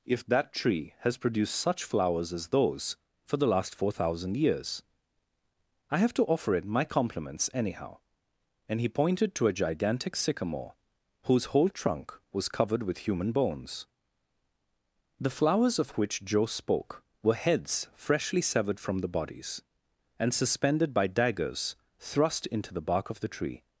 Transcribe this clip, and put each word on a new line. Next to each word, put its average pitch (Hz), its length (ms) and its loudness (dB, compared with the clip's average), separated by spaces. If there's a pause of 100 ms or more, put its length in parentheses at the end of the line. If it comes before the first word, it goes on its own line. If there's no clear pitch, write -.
if 120 200 0
that 123 280 2
tree 85 480 0
has 120 160 0
produced 107 380 0
such - 280 0
flowers 87 500 0
as 85 160 -8
those, 95 480 0 (260)
for - 140 -2
the 143 100 2
last 95 280 0
four 101 160 0
thousand 87 440 -2
years, 120 480 0 (1040)
I 151 100 0
have 233 160 2
to 254 80 4
offer 156 320 2
it 85 100 -2
my 110 180 0
compliments, 92 720 -2
anyhow," 107 460 -4 (680)
and 110 140 -2
he 120 80 0
pointed 185 460 0
to 120 120 2
a 101 60 4
gigantic 98 640 -2
sycamore, 78 600 -4 (480)
whose 127 220 4
whole 151 240 4
trunk - 440 -4 (200)
was 98 160 -2
covered 113 340 0
with 92 260 -4
human 95 220 0
bones. 90 540 -2 (1300)
The 131 100 0
flowers 202 500 2
of - 180 -2
which 104 280 -2
Joe 104 220 2
spoke - 560 -2 (200)
were 113 120 4
heads - 580 0
freshly - 480 0
severed 104 380 0
from 98 200 -2
the 92 80 -2
bodies, - 540 -6 (580)
and 120 140 2
suspended 143 600 2
by 98 140 4
daggers 92 680 0 (240)
thrust - 480 0
into 107 260 -4
the 87 80 -4
bark 90 280 0
of - 100 -8
the 110 100 -4
tree. 65 340 -6 (180)